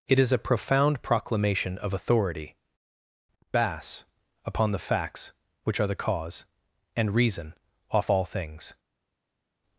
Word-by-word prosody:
It 135 0 +5
is 130 -1 +6
a 125 - +6
profound 135 +4 +2
proclamation 105 -5 +1
of 100 0 -4
authority 95 -6 0 1.0
bas - - +1 0.4
upon 110 -1 +1
the 100 - -1
facts - - -1 0.3
which - - 0
are 105 - +3
the 100 - -2
cause 85 -5 -2 0.5
and 110 -3 +1
reason 100 -10 +3 0.4
off - - +2
all 95 -1 +4
things. 80 -5 -5
105 Hz, 125 wpm, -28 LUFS, 95-120 Hz, 1.0 s, is